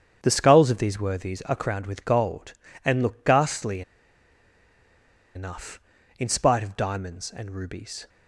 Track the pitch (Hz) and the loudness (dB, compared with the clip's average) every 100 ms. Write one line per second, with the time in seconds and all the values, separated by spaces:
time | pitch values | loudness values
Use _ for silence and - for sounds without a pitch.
0 | _ _ 127 - 139 151 135 117 104 101 | _ _ 0 4 8 8 8 2 -2 -2
1 | 98 95 92 92 - - - 98 95 98 | -4 -4 -6 -8 -6 -4 -4 -6 -8 -10
2 | - 120 104 85 - - - - 135 127 | 0 0 0 -6 -16 -20 -20 -6 -2 0
3 | 123 - - 135 151 - 113 95 90 _ | -2 -2 2 4 2 -4 -6 -8 -10 _
4 | _ _ _ _ _ _ _ _ _ _ | _ _ _ _ _ _ _ _ _ _
5 | _ _ _ 95 92 85 - - _ _ | _ _ _ -14 -12 -12 -16 -20 _ _
6 | _ _ 123 - 143 117 104 - 98 98 | _ _ -4 2 4 2 -2 -4 -4 -4
7 | 92 87 - - 104 95 92 92 107 - | -8 -12 -14 -12 -10 -8 -10 -10 -12 -16
8 | - _ | -18 _